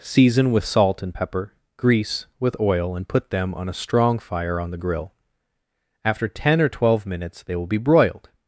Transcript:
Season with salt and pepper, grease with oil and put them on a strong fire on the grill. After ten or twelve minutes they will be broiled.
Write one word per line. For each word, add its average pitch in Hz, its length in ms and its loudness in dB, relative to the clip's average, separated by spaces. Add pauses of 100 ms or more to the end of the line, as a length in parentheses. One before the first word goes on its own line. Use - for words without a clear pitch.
Season 127 480 4
with 110 140 2
salt 98 380 2
and 92 100 -8
pepper, 92 440 -6 (200)
grease 117 520 0 (120)
with 127 220 -2
oil 90 340 0
and 90 140 -8
put - 220 -4
them 92 220 -4
on 92 140 -8
a 87 60 -8
strong 120 440 0
fire 87 440 -4
on 85 100 -6
the 87 60 -8
grill. 85 340 -4 (920)
After 110 240 -2
ten 156 320 0
or 147 80 2
twelve 113 360 0
minutes 87 380 -10
they 90 140 -6
will 87 100 -6
be 104 100 -2
broiled. 127 520 2 (180)